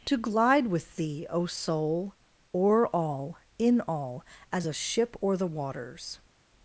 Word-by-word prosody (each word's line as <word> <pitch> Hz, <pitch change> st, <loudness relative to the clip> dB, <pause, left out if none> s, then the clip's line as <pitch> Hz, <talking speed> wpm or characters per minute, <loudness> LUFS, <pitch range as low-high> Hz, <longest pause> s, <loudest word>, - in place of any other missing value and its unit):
To 280 Hz, -, +2 dB
glide 235 Hz, +4 st, +4 dB
with 170 Hz, -6 st, -3 dB
thee, 155 Hz, -1 st, -5 dB
O 170 Hz, +1 st, 0 dB
Soul, 170 Hz, +2 st, -2 dB, 0.4 s
o'er 210 Hz, +5 st, +5 dB
all, 155 Hz, -2 st, -3 dB, 0.2 s
in 240 Hz, +1 st, +5 dB
all, 140 Hz, -9 st, -6 dB, 0.3 s
as 180 Hz, -3 st, -2 dB
a 155 Hz, -, -3 dB
ship 230 Hz, -, 0 dB
o'er 195 Hz, -1 st, +2 dB
the 190 Hz, 0 st, -1 dB
waters! 145 Hz, -4 st, -8 dB
175 Hz, 145 wpm, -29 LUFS, 155-225 Hz, 0.4 s, o'er